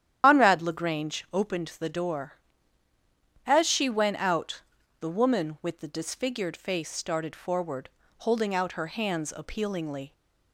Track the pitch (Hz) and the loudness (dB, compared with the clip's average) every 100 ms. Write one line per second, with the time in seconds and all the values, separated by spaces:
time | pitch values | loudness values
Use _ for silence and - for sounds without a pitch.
0 | _ _ 262 294 214 170 170 165 170 156 | _ _ 6 8 8 6 0 -2 -2 -2
1 | 156 - - 180 202 180 160 - 160 165 | -4 -8 -4 -4 -2 -4 -6 -6 -6 -4
2 | 175 151 135 - _ _ _ _ _ _ | -4 -4 -8 -16 _ _ _ _ _ _
3 | _ _ _ _ - 294 330 - 269 214 | _ _ _ _ 4 4 6 2 0 2
4 | 208 202 190 165 - - _ _ _ _ | 0 2 2 2 -2 -14 _ _ _ _
5 | 160 180 254 233 156 151 175 165 151 160 | -6 2 2 2 -2 -4 -6 -6 -10 -8
6 | 160 - 262 247 190 - - 185 151 - | -8 -4 -4 -2 -6 -6 -4 -4 -4 -10
7 | - 160 160 - - 180 170 135 - _ | -4 -4 -4 -10 -4 -2 -2 -8 -10 _
8 | _ _ - 226 208 185 185 - 160 - | _ _ -2 0 0 0 -2 -4 -6 -4
9 | 208 165 151 - - - 208 185 156 143 | -2 -2 -4 -10 -10 -6 -4 -4 -6 -8
10 | 135 _ _ _ _ | -10 _ _ _ _